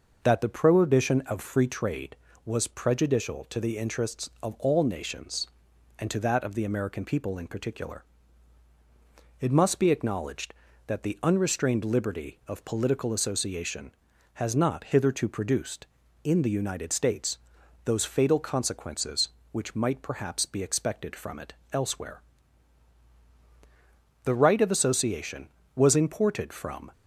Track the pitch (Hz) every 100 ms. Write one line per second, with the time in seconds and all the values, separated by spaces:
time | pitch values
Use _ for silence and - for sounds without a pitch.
0 | _ _ 123 117 113 - 160 180 170 131
1 | - 131 131 104 - 135 127 - 107 69
2 | 67 - _ - - 117 - - 120 123
3 | 151 127 - 69 - 117 113 107 110 -
4 | 117 - - - 113 107 135 156 143 85
5 | - 64 64 - - _ _ _ _ -
6 | 104 110 117 123 104 104 104 104 98 -
7 | 95 147 101 92 85 - 117 - - -
8 | _ _ _ _ _ - _ _ _ _
9 | _ - - _ 127 143 190 - 180 147
10 | 117 95 73 - - - _ _ - 107
11 | 104 - 156 190 180 - 135 117 107 120
12 | 113 85 71 - - 101 - 113 127 135
13 | 120 110 - 98 101 87 85 73 69 _
14 | _ _ _ - 117 123 160 - - 139
15 | 135 131 110 - 107 131 - - - _
16 | _ _ 147 175 123 104 101 92 82 -
17 | 131 101 - - - - - - - 110
18 | - - 135 151 - 135 113 - - 76
19 | 73 73 - - _ 113 - 107 117 135
20 | - 131 95 - - 98 95 - 117 -
21 | 82 - - 73 76 - _ 139 127 -
22 | - - _ _ _ _ _ _ _ _
23 | _ _ _ _ _ - - _ _ _
24 | _ _ - 123 151 214 208 190 143 127
25 | 120 82 - 73 69 _ _ - 139 151
26 | 156 - 214 202 95 - 80 - - _